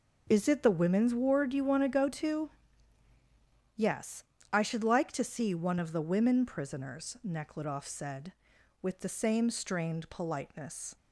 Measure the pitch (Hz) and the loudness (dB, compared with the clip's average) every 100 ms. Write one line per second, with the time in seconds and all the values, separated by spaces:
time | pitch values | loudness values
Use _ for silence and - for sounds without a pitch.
0 | _ _ - 214 247 294 233 170 175 190 | _ _ 2 4 4 4 4 4 4 4
1 | 240 240 262 277 277 277 269 277 269 269 | 4 2 2 4 2 0 2 2 2 2
2 | 277 269 311 311 311 - _ _ _ _ | 0 0 -2 -2 -4 -10 _ _ _ _
3 | _ _ _ _ _ _ _ - 214 139 | _ _ _ _ _ _ _ -2 0 0
4 | - - _ _ - 202 208 233 220 240 | -8 -16 _ _ -2 0 0 0 4 4
5 | 311 - 240 - 220 170 175 180 165 165 | 2 -2 -4 0 -2 0 0 0 0 -2
6 | 156 190 240 254 247 - 139 139 135 131 | 0 2 4 4 2 -4 -6 -8 -10 -10
7 | - - 190 160 151 - 151 143 - - | -12 -10 -6 -6 -6 -8 -6 -6 -8 -8
8 | 143 135 165 _ _ _ _ _ 185 - | -8 -8 -12 _ _ _ _ _ -6 -4
9 | 190 - 220 220 233 - - 180 165 160 | -8 -2 0 2 0 -2 -4 -2 -2 -4
10 | 160 - 170 147 - - 147 - - - | -8 -8 -4 -4 -6 -12 -12 -12 -14 -16
11 | _ | _